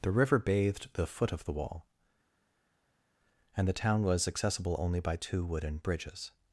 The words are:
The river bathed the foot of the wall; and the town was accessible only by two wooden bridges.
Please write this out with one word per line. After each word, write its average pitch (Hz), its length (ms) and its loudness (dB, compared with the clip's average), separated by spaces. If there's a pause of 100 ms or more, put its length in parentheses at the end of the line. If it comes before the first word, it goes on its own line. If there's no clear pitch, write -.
The 95 100 0
river 127 280 4
bathed 101 540 0
the 85 140 0
foot - 240 -2
of 78 140 -8
the - 60 -4
wall; 76 360 -6 (1700)
and 92 120 4
the 92 40 2
town 107 300 2
was 90 240 4
accessible 87 520 -2
only 87 220 0
by 82 160 -2
two 90 280 -4
wooden 78 340 -4
bridges. - 540 -6 (200)